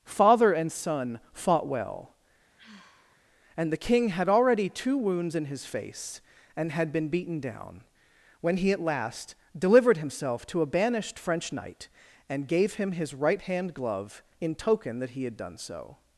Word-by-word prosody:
Father 225 +1 +7
and 160 0 -1
son 145 -9 -4
fought - - +2
well, - - -6 1.4
and 160 -1 -2
the - - +1
King 240 +6 +3
had 185 0 -1
already 220 -2 +5
two 260 +9 -2
wounds 175 -8 -1
in 155 -3 -2
his 140 -3 -9
face, - - -8 0.4
and 155 0 -3
had 165 -1 -1
been 155 -1 -2
beaten 170 -1 -3
down, 130 -6 -11 0.6
when 170 +3 +1
he 195 +2 +3
at 195 - -2
last 155 -5 -4 0.2
delivered 235 +5 +7
himself 130 -5 -5
to 170 - -2
a 160 - +2
banished 210 - 0
French 170 -1 -3
knight, - - -10 0.4
and 140 0 -5
gave 190 +5 +2
him 195 -3 -3
his 160 -5 -5
right 150 +8 +1
hand 180 -2 -4
glove 105 -6 -6 0.2
in 160 -2 -3
token 150 - 0
that 130 -1 -6
he 130 0 -7
had 115 -4 -7
done - - -11
so. - - -12
165 Hz, 165 wpm, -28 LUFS, 145-195 Hz, 1.4 s, Father